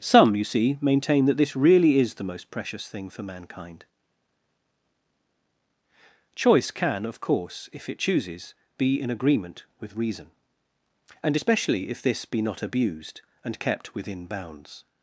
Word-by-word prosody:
Some, 235 - +8
you 105 - 0
see, 125 +6 0
maintain 140 0 +3
that 140 - +3
this 145 -1 +1
really 155 0 +6
is 120 -5 +1
the - - -10
most 90 -1 -9
precious - - -8
thing 95 -3 -11
for 90 - -12
mankind; 90 -3 -14 2.5
choice - - +4
can, 100 +2 -2
of 115 - -9
course, 90 - -3
if - - -14
it - - -8
chooses, 85 -1 -3 0.2
be 135 +1 +1
in 125 -3 -4
agreement 120 -7 -1
with 105 -1 -13
reason; 115 -2 -5 0.9
and 150 -1 0
especially 155 - 0
if 120 - -7
this 125 -4 -1
be 115 - -3
not 110 -5 -4
abused 105 -12 -4 0.2
and - - -7
kept - - -4
within 90 -3 -9
bounds. 85 -7 -12
110 Hz, 150 wpm, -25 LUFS, 95-135 Hz, 2.5 s, Some